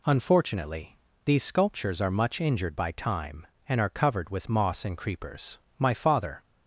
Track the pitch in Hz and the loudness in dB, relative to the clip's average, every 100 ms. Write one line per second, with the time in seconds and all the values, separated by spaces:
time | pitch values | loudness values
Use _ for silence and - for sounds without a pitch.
0 | - 135 - 180 - 101 76 80 - _ | 2 0 4 4 4 -4 -4 -8 -10 _
1 | _ _ - 143 - - 202 - 101 87 | _ _ 0 2 2 2 0 0 -4 0
2 | 95 98 117 - 160 113 87 73 85 - | 0 2 0 0 0 0 -2 -4 -6 -4
3 | 117 90 71 76 - _ - 123 101 - | -4 -2 -4 -10 -18 _ -2 0 0 2
4 | 147 110 85 98 - 110 98 - 104 87 | 0 2 -4 -6 -2 0 2 0 -6 -6
5 | - 92 73 - - - _ _ 135 117 | -6 -6 -10 -12 -12 -14 _ _ 0 2
6 | 160 139 90 65 _ _ | 2 2 0 -10 _ _